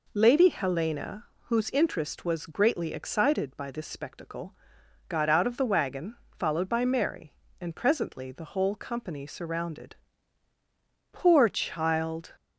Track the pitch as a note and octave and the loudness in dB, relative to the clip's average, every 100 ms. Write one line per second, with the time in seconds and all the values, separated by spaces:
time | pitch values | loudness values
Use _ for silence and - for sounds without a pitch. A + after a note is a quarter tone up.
0 | _ G#3 A3 D4 F4 - F#3 E3+ D#3+ D3+ | _ 4 6 8 6 4 -2 0 -2 -2
1 | - G#3 - _ _ A3+ - C#4 D#4+ - | -6 -10 -16 _ _ 0 0 2 2 0
2 | D3+ - F3 E3 - - G#3+ - E3 - | -6 -4 -4 -4 -6 0 0 2 -6 -6
3 | - - B3 C#4+ C#3 - C#3 C#3 - - | -6 0 2 2 -4 -6 -8 -8 -10 -10
4 | C3+ - C#3+ B2 E3+ _ - - - _ | -10 -12 -12 -10 -10 _ -20 -20 -20 _
5 | _ E3 D3+ D#3+ A3 A#3+ B3 F#3 C#3 C3+ | _ -2 2 4 2 0 2 2 0 -4
6 | F3 - _ _ E3+ D#3 F#3 A#3 B3 B3+ | -8 -12 _ _ 0 0 0 0 0 0
7 | D3+ - - _ _ - F3 - A#3+ - | -2 -4 -16 _ _ -10 -8 0 0 2
8 | - - C3 C3 D#3 G3 F#3+ G#3 - A#3+ | -2 -6 -10 -10 -8 0 0 -2 -6 -6
9 | G#3+ D3 C#3+ - E3 E3 E3+ D3+ - - | -6 -8 -10 -10 -4 -4 -4 -8 -14 -18
10 | _ _ _ _ _ _ _ _ _ _ | _ _ _ _ _ _ _ _ _ _
11 | _ - F4+ E4 A3 - - - D#3+ D#3+ | _ 0 6 6 4 0 -8 -2 0 0
12 | D#3+ D#3+ - - _ | 0 -6 -10 -20 _